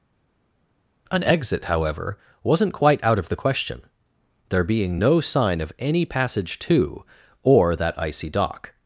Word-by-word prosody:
An 185 Hz, -1 st, 0 dB
exit, 150 Hz, -, +1 dB
however, 80 Hz, -3 st, -3 dB, 0.2 s
wasn't 180 Hz, +5 st, +2 dB
quite 145 Hz, -1 st, +3 dB
out 115 Hz, -2 st, +3 dB
of 85 Hz, -, -6 dB
the -, -, -2 dB
question; -, -, -2 dB, 0.7 s
there 90 Hz, -1 st, +1 dB
being 90 Hz, -4 st, -1 dB
no 160 Hz, -, +4 dB
sign 115 Hz, -, 0 dB
of 80 Hz, -, -7 dB
any 155 Hz, +7 st, 0 dB
passage 125 Hz, -, -3 dB
to -, -, 0 dB, 0.4 s
or 85 Hz, 0 st, +5 dB
that 85 Hz, 0 st, -3 dB
icy -, -, -3 dB
dock. -, -, -4 dB
110 Hz, 140 wpm, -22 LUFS, -, 0.7 s, or